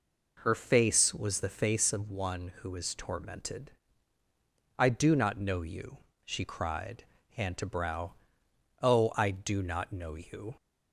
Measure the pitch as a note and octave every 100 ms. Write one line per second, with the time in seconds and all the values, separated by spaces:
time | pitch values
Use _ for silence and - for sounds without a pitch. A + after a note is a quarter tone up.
0 | _ _ _ - A2+ A2+ - B2 A2+ -
1 | - - G#2 F#2+ F#2+ - G#2+ A2 - G#2
2 | G#2 G2 F#2+ F2+ F2+ - F#2+ F2+ E2+ -
3 | - F2 E2 F#2 - G2+ C#3 _ _ _
4 | _ _ _ _ _ _ _ - C3 A#2
5 | D3+ D3 G#2+ - G2 F2+ E2 F2+ - C#3
6 | _ _ - - F#2+ - E2 D#2+ F2 -
7 | _ _ _ - F#2+ F2 G2 F2 E2+ E2
8 | E2+ - _ _ _ _ _ _ B2+ A#2+
9 | A2 - G#2 F#2+ - G2+ F2+ E2+ - F#2+
10 | E2 D#2 F2 G2+ G#2 C3+ _ _ _